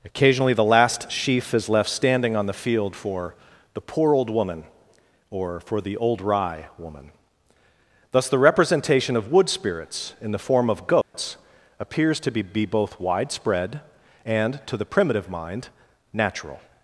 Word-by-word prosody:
Occasionally 130 +3 +4
the 115 -2 +3
last 115 +2 +4
sheaf 125 -2 -1
is 115 -2 +1
left 105 -1 +2
standing 120 +1 +1
on 105 -1 0
the 100 - -4
field 105 -4 -2
for 90 -4 -7 0.4
"the - - -9
Poor 155 -2 +1
Old 130 -4 +1
Woman" 95 -8 -3 0.7
or 90 -3 -6
for 105 +4 -5
"the 100 +1 -7
Old 115 -4 -1
Rye 95 -6 -2
woman." 75 -3 -16 1.0
Thus 130 0 +2
the 135 - +2
representation 140 -6 +4
of 115 +5 -3
wood 190 +1 +6
spirits 85 - -5
in 110 -2 -7
the 100 - -2
form 125 +1 +1
of 90 -4 -3
goats - - 0 0.4
appears 155 -1 0
to - - -2
be 110 -2 -2
be 105 +3 -3
both 105 -3 -2
widespread 95 +13 -2 0.4
and, 110 +4 -1
to - - -5
the - - -5
primitive 105 - +1
mind, 85 -2 -9 0.4
natural. - - -3
110 Hz, 155 wpm, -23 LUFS, 95-130 Hz, 1.0 s, wood